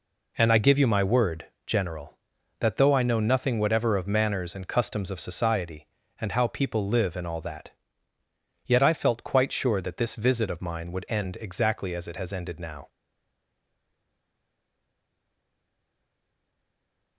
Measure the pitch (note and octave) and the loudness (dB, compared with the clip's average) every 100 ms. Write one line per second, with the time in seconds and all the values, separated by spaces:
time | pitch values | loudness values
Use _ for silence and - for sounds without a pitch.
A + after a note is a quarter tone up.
0 | _ _ _ - A2+ A2+ A#2 C#3 C3 G#2 | _ _ _ 0 4 6 4 4 4 4
1 | G2 B2 G2 D#2 - _ - G#2 F2+ D#2+ | 4 2 2 -2 -12 _ -2 -2 -2 -6
2 | D2 _ _ _ _ _ A2+ - C#3 C3+ | -12 _ _ _ _ _ -2 4 4 4
3 | B2 A#2 G#2+ C3 C#3 A2+ G#2 A2 A2+ G2+ | 2 2 2 2 0 0 2 2 2 0
4 | F#2 G#2 A2 G2+ F2 G2 F#2 - - G#2+ | 0 0 0 -2 -4 -6 -2 -2 0 -4
5 | F#2 F#2+ - - A2+ G#2+ E2+ D2+ _ _ | -4 -4 -2 0 2 0 -4 -10 _ _
6 | _ _ G#2 A2+ A#2+ - C3+ A2+ G2+ A#2+ | _ _ -2 0 0 0 -2 0 0 2
7 | F#2+ F2+ F2 E2 E2 D#2 - _ _ _ | 0 -2 -6 -6 -6 -10 -14 _ _ _
8 | _ _ _ _ _ _ - A#2+ C#3 D#3+ | _ _ _ _ _ _ 0 4 4 2
9 | C3 A#2 - C3 C#3 - B2+ G2+ F2+ - | 0 0 0 2 2 0 0 0 -2 -2
10 | A#2 - A#2 A#2 G2 F2 F2 E2 E2+ F#2 | -2 2 2 2 0 -2 -4 -6 -6 -8
11 | - A2 F#2 F2+ G2+ - A2 - F#2+ F2 | -4 -4 -4 -6 -6 0 0 0 -4 -4
12 | E2+ E2 F2+ F#2+ F2+ D#2+ E2 D2 - _ | -6 -6 -6 -4 -6 -6 -8 -10 -14 _
13 | _ _ _ _ _ _ _ _ _ _ | _ _ _ _ _ _ _ _ _ _
14 | _ _ _ _ _ _ _ _ _ _ | _ _ _ _ _ _ _ _ _ _
15 | _ _ _ _ _ _ _ _ _ _ | _ _ _ _ _ _ _ _ _ _
16 | _ _ _ _ _ _ _ _ _ _ | _ _ _ _ _ _ _ _ _ _
17 | _ | _